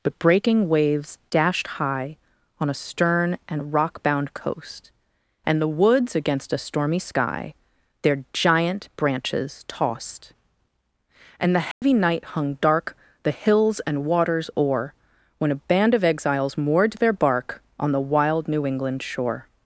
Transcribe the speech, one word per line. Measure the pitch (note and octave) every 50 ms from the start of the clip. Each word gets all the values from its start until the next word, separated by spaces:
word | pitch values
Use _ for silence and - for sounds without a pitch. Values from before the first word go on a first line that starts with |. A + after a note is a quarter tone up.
| _
"But | D3+ - _
breaking | - E3+ F3 G3+ - A#3 A3+ A3+ G3+
waves | D#3+ D#3+ D#3 D3+ D3 D3 D3 D3 - - _ _ _
dashed | - D#3+ D#3 F3 F3+ - -
high | - - - D#3 C#3 C3+ C3+ C3 C#3+ D#3 _ _ _ _ _ _ _ _ _
On | D#3 C#3+
a | C#3
stern | - - - - - F3 E3+ F3 F3 F3 F3 F3 - _
and | - D#3 D3+ C#3+ D3 D3+
rock | D3+ D#3 E3 _ - -
bound | D3 D3 C#3+ C#3+ C#3 _
coast, | - - - - D#3+ - - - - _ - _ _ _ _ _ _ _ _ _ _ _
And | D#3 D#3 D#3
the | D#3
woods | D#3 D3+ D#3 F#3+ A3 A#3+ C4+ B3 - -
against | D#3+ D3 - C#3+ C3+ - - -
a |
stormy | C#3+ - - - D3+ D3 D3 E3 F#3
sky | - - - C#3 B2 - C#2 C#2 - D#3 - _ _ _ _ _ _ _ _ _
Their | - D3+ C#3+ C#3 C3 _ -
giant | - - F3+ E3 E3 E3+ E3+ F#3 G3+ - - _
branches | - D#3 C#3+ C3 C3 - - - - B2+ C#3+ - - -
tossed. | - - - D#3 B2 A#2 - - - - - - - _ _ _ _ _ _ _ _ _ _ _ _ _ _ _ _ _ _ - - - -
And | - F3 F3+
the | F3+
heavy | E3 - - _ A#3+ C#4 C4
night | A3 F#3 E3+ E3+ E3 -
hung | - - D#3+ D3 C#3 C#3
dark, | - - D#3 D#3 D3 _ - - _ _ _ _ _ _
The | D3+
hills | C#3+ - - A3 G#3 G#3+ A3 A3 G#3+ -
and | - D#3 D3 C#3+ C#3+
waters | D3 E3+ E3+ E3+ E3+ E3 E3 D#3+ - -
o'er | - D3 C#3 C3+ A#2+ A#2+ D3+ _ _ _ _ _ _ _ _ _
When | _ D#3 D3
a | C#3+
band | C#3 _ - F3 F#3+ G#3 A3+ A#3+
of | A3 F#3
exiles | E3 D#3+ D3+ - D3 C#3 C#3 C3+ C#3 -
moored | - D3 D3 D3+ F3 G3+ A3 -
their | - A#3 A3+ G#3+
bark | - D#3 C#3+ B2+ B2+ - - - - _ _ _ -
On | C#3+ D3
the | C#3+ C#3
wild | C3+ C3+ D3 D3 D3 D3+ D#3+ D#3+ D#3
New | D#3 D3+ D3+ C#3+
England | C#3 C3+ C3 C#3 C3 C3 C3 -
shore. | - - - B2 A#2+ A2+ C3 - _ _ _ _